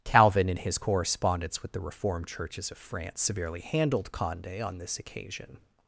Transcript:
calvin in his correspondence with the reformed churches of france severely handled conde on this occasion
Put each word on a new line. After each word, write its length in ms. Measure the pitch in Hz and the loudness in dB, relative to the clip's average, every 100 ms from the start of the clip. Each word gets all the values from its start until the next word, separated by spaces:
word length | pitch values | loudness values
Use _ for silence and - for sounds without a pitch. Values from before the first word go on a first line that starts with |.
calvin 460 | - 120 107 98 92 | 8 8 10 8 2
in 80 | 87 | 0
his 220 | - - | -2 -2
correspondence 840 | - 98 85 - 98 90 85 - | 2 2 0 0 2 2 -2 -6
with 120 | - | -8
the 80 | - | -6
reformed 460 | 80 - 101 87 87 | -6 -4 -2 -2 -6
churches 440 | - 82 - - | -8 -8 -6 -8
of 60 | - | -10
france 440 | - 90 82 - | -10 -8 -6 0
severely 400 | - 101 82 85 | 0 0 -4 -6
handled 520 | - 156 151 123 95 | -2 0 2 0 -2
conde 480 | - 87 82 90 95 | -4 -4 -4 -8 -6
on 180 | 104 92 | -6 -6
this 180 | 87 - | -6 -8
occasion 640 | - - 98 - - - _ _ | -8 -12 -10 -12 -14 -18 _ _